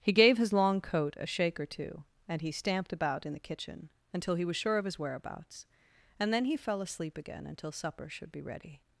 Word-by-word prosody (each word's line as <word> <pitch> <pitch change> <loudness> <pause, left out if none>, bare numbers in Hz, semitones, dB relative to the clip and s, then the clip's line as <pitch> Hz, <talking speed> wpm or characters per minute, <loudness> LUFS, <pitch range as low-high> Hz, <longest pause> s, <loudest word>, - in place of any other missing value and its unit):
He 205 - +4
gave 230 +4 +11
his 225 -3 +3
long 195 -1 +5
coat 150 -5 0
a - - -6
shake 170 -3 +1
or 145 - -4
two, 150 0 -9 0.2
and 165 -2 -4
he 160 -1 -3
stamped 190 +3 -1
about 155 -7 -1
in 150 - -5
the 150 - -9
kitchen, 160 +1 -9 0.2
until 180 0 -1
he 175 +1 0
was 175 -1 -1
sure 215 -1 +2
of 205 - -3
his 190 -3 -4
whereabouts, 145 -3 -8 0.5
and 210 +2 +2
then 235 +2 +4
he 305 +4 +1
fell 210 -7 -2
asleep 165 -4 -6
again 75 - -10
until 75 - -9
supper 155 0 -7
should 155 - -11
be - - -10
ready. 155 -8 -12
175 Hz, 225 wpm, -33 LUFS, 155-200 Hz, 0.5 s, gave